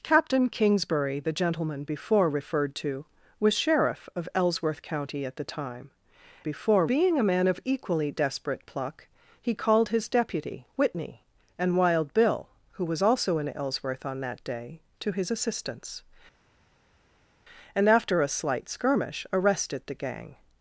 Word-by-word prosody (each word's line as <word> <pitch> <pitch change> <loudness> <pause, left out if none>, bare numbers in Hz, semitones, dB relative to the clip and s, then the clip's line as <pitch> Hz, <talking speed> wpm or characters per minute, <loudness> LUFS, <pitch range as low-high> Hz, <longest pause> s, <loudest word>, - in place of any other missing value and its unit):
Captain 300 -5 +5
Kingsbury, 175 -11 +2
the 160 +2 -2
gentleman 160 -4 -2
before 165 +5 +2
referred 145 -1 -2
to, 140 -1 -5 0.3
was 215 0 +5
sheriff 310 +7 +2
of 175 -1 -5
Ellsworth 165 -4 0
county 145 -2 -5
at 130 0 -7
the 150 - -5
time, 135 -2 -8 0.5
before 175 +5 +2
being 320 +6 +3
a 245 - +3
man 185 -2 +3
of 185 -1 +1
equally 175 - -1
desperate 140 -2 -2
pluck, - - -7 0.3
he 235 - -1
called 220 +1 +3
his 225 -1 0
deputy, 180 - -1
Whitney, 225 - -2 0.3
and 180 0 +1
Wild 170 -5 +3
Bill, 225 -1 +3 0.2
who 180 - -4
was 165 +2 -2
also 205 -5 +4
in 145 -1 -3
Ellsworth 135 -1 -4
on 135 0 -5
that 125 -2 -6
day, 120 +7 -8 0.2
to 210 - -2
his 190 -2 -3
assistance, 230 - -4 1.7
and 200 +2 +5
after 215 -7 +5
a 140 - +2
slight 135 -2 -2
skirmish 270 +3 0
arrested 200 +1 +2
the - - -7
gang. - - -8
175 Hz, 145 wpm, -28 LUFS, 145-215 Hz, 1.7 s, Captain